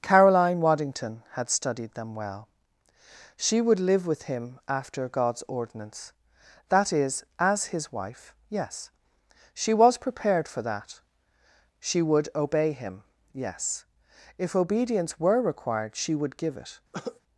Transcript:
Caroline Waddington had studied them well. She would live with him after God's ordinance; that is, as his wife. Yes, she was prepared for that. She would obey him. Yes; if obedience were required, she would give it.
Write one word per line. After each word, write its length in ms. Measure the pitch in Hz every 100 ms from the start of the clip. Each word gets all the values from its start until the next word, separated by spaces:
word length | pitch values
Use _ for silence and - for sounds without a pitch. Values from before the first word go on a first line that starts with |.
Caroline 600 | - 190 196 185 175 175
Waddington 600 | 160 151 143 - 113 113 _
had 160 | - 123
studied 440 | - 135 117 113
them 220 | - 113
well. 320 | 110 104 98 107 _ _ _ _ _ - - - -
She 240 | - 226
would 180 | 233 196
live 280 | 185 190 175
with 160 | 151
him 360 | - 127 120 131 -
after 400 | 135 131 - 127
God's 360 | 135 120 117 -
ordinance; 640 | 127 113 110 107 - - _ _ _ - - _
that 220 | 190 202
is, 320 | 156 135 - _ -
as 280 | 180 202
his 260 | - 170 147
wife. 420 | 113 95 120 - _ _
Yes, 400 | 208 139 - - _ _ _ _ _ _
she 220 | - -
was 240 | 220 233 240
prepared 480 | - - 208 180 151
for 160 | -
that. 380 | 113 104 - - _ _ _ _ _ _ _ _
She 220 | - 175
would 280 | 160 151 151
obey 380 | 151 147 156 156
him. 320 | 131 110 95 _ _ _
Yes; 540 | 135 117 - - - _ _ _ - - -
if 160 | 185
obedience 640 | 190 175 214 240 214 170 -
were 200 | 170 240
required, 560 | 220 - - 110 107
she 200 | - -
would 200 | 151 143
give 220 | - 160 131
it. 220 | - - _ - - - _